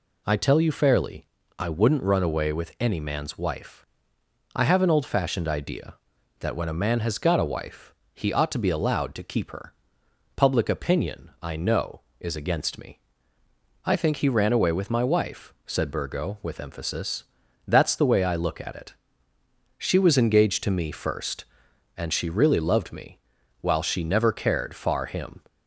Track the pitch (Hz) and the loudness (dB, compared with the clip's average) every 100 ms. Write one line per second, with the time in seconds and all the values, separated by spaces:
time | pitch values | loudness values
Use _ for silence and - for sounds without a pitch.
0 | _ _ - 104 - 151 165 - 143 113 | _ _ -2 0 4 4 2 2 4 4
1 | 60 92 - _ _ - 87 80 113 147 | 2 -10 -18 _ _ -6 -4 4 4 4
2 | 95 98 87 78 78 78 82 - 117 85 | 2 2 2 0 0 -2 -6 -2 -2 0
3 | 76 73 73 - 85 67 - - _ _ | -4 -6 -8 -4 -4 -4 -12 -20 _ _
4 | _ _ _ _ _ - 123 185 185 156 | _ _ _ _ _ -2 2 4 4 2
5 | 131 98 87 - 80 76 73 62 - - | 2 -2 -2 -2 -2 -2 -4 -10 -12 -20
6 | _ _ _ _ 78 64 82 80 104 120 | _ _ _ _ -6 -4 -4 -2 0 0
7 | 113 - 165 165 78 60 50 - - _ | -2 0 0 2 0 -4 -8 -14 -20 _
8 | _ - 104 - 156 123 98 78 107 101 | _ -6 -2 0 0 0 0 0 0 -2
9 | 69 82 92 - - - - _ _ _ | -4 -8 -4 -4 -4 -12 -14 _ _ _
10 | _ _ _ - 135 131 107 95 - 180 | _ _ _ 2 4 4 0 -2 0 0
11 | 82 - - _ 85 80 92 107 - - | 0 -6 -18 _ -6 -2 0 0 -2 -10
12 | _ _ 87 78 76 80 - - - - | _ _ -8 -6 -4 -4 -4 -10 -18 -20
13 | _ _ _ _ _ _ _ _ - - | _ _ _ _ _ _ _ _ -2 0
14 | 160 151 139 120 104 120 87 82 98 113 | 0 0 2 2 4 4 2 0 -2 -2
15 | 127 170 - - - _ - - 78 76 | 0 0 -2 -10 -20 _ -6 -4 -2 -4
16 | 69 71 80 104 85 78 73 - - 78 | -4 -4 -6 -6 -8 -8 -12 -10 -8 -6
17 | 95 - _ _ _ _ - 120 151 - | -6 -8 _ _ _ _ 2 4 4 2
18 | 135 107 92 85 85 - - - - _ | 4 4 2 0 -2 -4 -12 -12 -16 _
19 | _ _ _ _ _ _ _ _ - 185 | _ _ _ _ _ _ _ _ 0 4
20 | 185 139 117 107 107 - - 92 78 - | 6 6 6 6 6 2 0 0 -2 -4
21 | - 50 - - - _ _ _ _ - | -4 -4 -8 -10 -14 _ _ _ _ -8
22 | 82 - 82 87 156 95 80 107 87 67 | -4 -4 -2 2 4 4 2 0 0 -12
23 | 50 - _ _ _ _ 87 80 - - | -14 -20 _ _ _ _ 0 0 0 -4
24 | 80 101 113 - 117 76 60 - 92 71 | 0 2 2 0 -2 -2 -4 -4 -2 -2
25 | 67 87 64 - _ _ | -4 -6 -8 -14 _ _